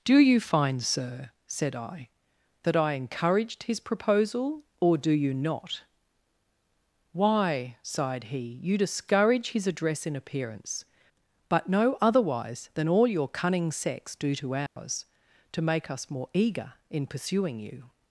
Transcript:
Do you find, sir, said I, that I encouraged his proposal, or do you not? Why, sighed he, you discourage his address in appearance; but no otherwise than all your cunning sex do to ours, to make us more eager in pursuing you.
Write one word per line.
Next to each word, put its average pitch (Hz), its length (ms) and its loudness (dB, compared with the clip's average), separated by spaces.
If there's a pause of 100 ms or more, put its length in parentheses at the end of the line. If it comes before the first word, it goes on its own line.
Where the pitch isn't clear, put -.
Do 262 140 8
you 262 220 8
find, 139 440 0
sir, 123 460 -6 (160)
said 135 300 -4
I, 127 340 -12 (540)
that 165 120 0
I 156 180 2
encouraged 175 680 -2
his 226 160 -4
proposal, 233 840 -2 (160)
or 170 180 6
do 156 140 0
you 143 220 2
not? 143 500 -6 (1300)
Why, 170 720 0
sighed 131 420 -4
he, 120 360 -8
you 190 160 0
discourage 208 760 2
his 202 160 -2
address 160 400 -2
in 151 80 -4
appearance; 123 680 -8 (640)
but 170 180 2
no 220 320 2
otherwise 147 760 2
than 156 120 0
all 208 200 6
your 160 200 0
cunning 175 440 0
sex - 440 -6
do 143 200 -2
to 131 200 -6
ours, - 500 -6 (460)
to 170 100 -4
make 160 280 0
us 135 200 -8
more 135 240 -8
eager 180 400 0 (180)
in 143 160 -2
pursuing 165 520 -4
you. 123 300 -12 (220)